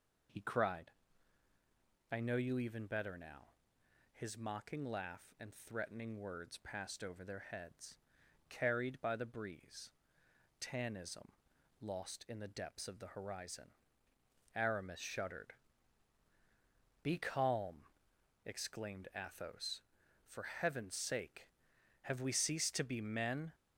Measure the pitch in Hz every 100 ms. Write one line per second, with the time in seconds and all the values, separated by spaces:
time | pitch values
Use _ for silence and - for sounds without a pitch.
0 | _ _ _ 104 - 123 104 87 82 _
1 | _ _ _ _ _ _ _ _ _ _
2 | _ 117 117 123 127 127 120 113 107 107
3 | 101 90 80 71 - _ _ _ _ -
4 | _ - 113 110 113 104 - 151 135 107
5 | 92 87 - - 107 - - 113 - 113
6 | 113 107 101 87 85 - - 104 95 -
7 | 98 90 95 98 - 104 85 - - -
8 | _ - - - _ - 123 120 123 135
9 | 117 113 117 117 104 82 - - - _
10 | _ _ - - _ _ - 127 120 101
11 | 85 - - - _ _ _ _ 104 92
12 | 95 - - 110 104 104 87 - - 92
13 | 92 - 98 95 87 - 50 - _ _
14 | _ _ _ _ - 110 113 107 95 85
15 | - - 95 85 - - _ _ _ _
16 | _ _ _ _ _ _ _ _ _ _
17 | 143 175 - 139 131 117 95 76 - _
18 | _ _ _ _ - 104 - - 107 95
19 | 92 - 92 - 85 - - - _ _
20 | _ _ - - - - 170 135 98 -
21 | - 123 85 - - _ _ _ _ _
22 | - 131 131 123 - 156 - - 131 120
23 | 107 110 117 135 160 - _